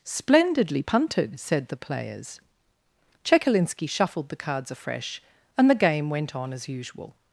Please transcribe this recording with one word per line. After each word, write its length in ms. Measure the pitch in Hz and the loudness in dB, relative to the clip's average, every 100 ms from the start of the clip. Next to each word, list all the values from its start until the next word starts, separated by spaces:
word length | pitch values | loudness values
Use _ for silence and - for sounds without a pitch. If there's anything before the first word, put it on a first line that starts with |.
"Splendidly 800 | - - - 302 359 294 180 143 | -10 -8 6 6 6 0 0 -2
punted!" 580 | - 226 311 - - 135 | 0 0 2 0 -2 -8
said 300 | - 151 131 | -2 -2 -2
the 80 | 131 | -12
players. 640 | - 131 113 104 - - _ _ _ _ _ _ _ _ | -8 -6 -6 -10 -14 -18 _ _ _ _ _ _ _ _
Chekalinsky 640 | - 330 285 208 170 - 156 | 4 4 6 2 2 -2 -8
shuffled 400 | - 185 170 143 | 0 -2 -2 -10
the 80 | - | -10
cards 340 | - 139 131 | -6 -6 -6
afresh, 500 | 127 - 123 - - _ _ _ - | -12 -8 -8 -8 -14 _ _ _ 4
and 120 | 262 | 4
the 60 | |
game 340 | 247 180 151 147 | 6 4 2 -2
went 260 | 151 151 | -2 -4
on 180 | 131 131 | -6 -8
as 160 | 131 131 | -8 -8
usual. 460 | 131 123 - - _ _ | -10 -10 -14 -16 _ _